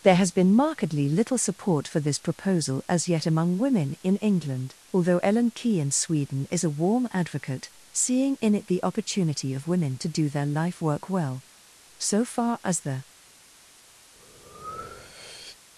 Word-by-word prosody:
There 190 -2 +9
has 185 0 +4
been 185 +2 +5
markedly 230 - +2
little 230 - +1
support 195 - 0
for 165 - -1
this 145 -2 0
proposal 165 -6 -1
as 175 -2 +2
yet 170 -2 0
among 170 +3 +2
women 195 - +1
in 190 +2 +2
England, 150 -11 -2 0.2
although 180 -2 +3
Ellen 230 +5 +3
Key 225 -5 0
in 140 -2 -2
Sweden 140 -2 0
is 175 0 -1
a 170 - +1
warm 195 +12 +1
advocate, 150 -7 -4 0.2
seeing 265 +2 +2
in 215 -2 +4
it 200 - -4
the 180 -2 -1
opportunity 175 -9 -1
of 135 +3 -8
women 160 -8 -1
to 180 - -4
do 155 -1 0
their 145 0 -2
life 160 +5 -2
work 155 +1 -2
well. 140 -9 -3 0.5
So 210 +3 +2
far 235 -1 -2
as 185 -3 0
the 135 -2 -7
175 Hz, 155 wpm, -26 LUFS, 145-200 Hz, 0.5 s, There